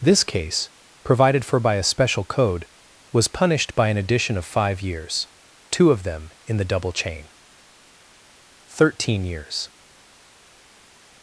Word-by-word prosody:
This 190 +4 +7
case, 85 -6 -3 0.3
provided 135 0 +4
for 125 +4 +1
by 115 -3 +2
a 100 - -2
special 125 -1 +2
code, 95 -5 -1 0.5
was 115 -4 +4
punished 165 - +1
by 115 -3 +3
an 105 - 0
addition 115 +3 0
of 90 -3 -5
five 100 +1 -1
years, 90 -5 -4 0.4
two 175 -3 +6
of 120 -9 0
them 80 -3 -9 0.2
in 115 - -2
the 100 - -1
double 90 -1 -2
chain. 80 -3 -5 1.4
Thirteen 120 -10 +1
years. 85 -5 -6
105 Hz, 135 wpm, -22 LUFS, 90-125 Hz, 1.4 s, This